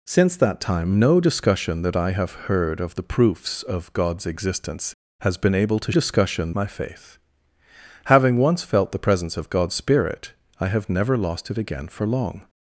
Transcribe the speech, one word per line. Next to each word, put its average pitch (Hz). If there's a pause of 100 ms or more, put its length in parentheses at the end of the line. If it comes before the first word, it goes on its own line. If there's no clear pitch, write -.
Since 185
that 104
time 90
no 143
discussion 98
that 87
I 90
have 92
heard 85
of 87
the 87
proofs -
of 90
God's 87
existence 87 (260)
has 92
been 98
able 104
to -
discussion 92
my 98
faith. - (880)
Having 131
once 156
felt 98
the -
presence 87
of 82
God's 87
spirit, - (260)
I 92
have 101
never 107
lost 85
it 104
again 78
for -
long. 110 (200)